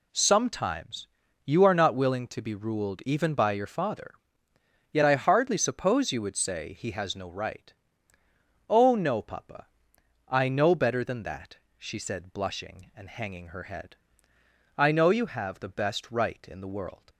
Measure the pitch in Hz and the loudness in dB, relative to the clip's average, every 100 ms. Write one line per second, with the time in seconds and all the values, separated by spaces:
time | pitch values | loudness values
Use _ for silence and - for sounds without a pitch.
0 | _ - - 208 247 - 98 82 82 - | _ -2 4 4 2 -4 -4 -4 -10 -16
1 | - _ _ _ - 156 196 175 160 120 | -18 _ _ _ 0 6 6 8 4 4
2 | 131 127 123 - 110 101 110 107 101 95 | 0 0 -6 -10 -8 -6 -4 -2 -4 -4
3 | - 147 165 147 104 101 101 - 196 - | -4 -2 0 2 0 0 -6 -4 -4 -6
4 | - _ _ _ _ _ _ _ _ 151 | -14 _ _ _ _ _ _ _ _ 2
5 | 147 139 - 202 262 190 - - 180 262 | 4 4 4 4 2 -2 -2 0 2 2
6 | 262 123 101 - - 85 73 101 120 98 | 0 -2 -4 -4 -4 -4 -8 -8 -8 -6
7 | 98 95 90 90 104 - _ _ _ _ | -8 -8 -10 -6 -6 -6 _ _ _ _
8 | _ _ _ _ _ _ - 214 254 233 | _ _ _ _ _ _ 2 6 6 4
9 | 156 113 - - - - - _ _ _ | 0 -2 -4 -12 -12 -20 -20 _ _ _
10 | _ _ _ 131 131 135 160 175 120 123 | _ _ _ -2 0 4 4 4 2 0
11 | 120 123 87 73 - - _ _ - 107 | -4 -6 -8 -10 -14 -20 _ _ -10 -10
12 | - 95 90 101 95 - 85 90 90 - | -6 -8 -8 -6 -4 -6 -12 -18 -20 -20
13 | 98 - 104 90 85 90 87 87 - - | -18 -10 -8 -10 -12 -12 -10 -12 -12 -20
14 | _ _ _ _ _ _ _ - 147 156 | _ _ _ _ _ _ _ 0 2 6
15 | 165 226 233 123 95 - 101 - 101 - | 4 4 -2 -4 -6 -6 -10 -4 -4 -4
16 | - 117 104 - - 87 95 101 90 - | -6 -2 -2 -4 -16 -12 -8 -8 -8 -12
17 | _ | _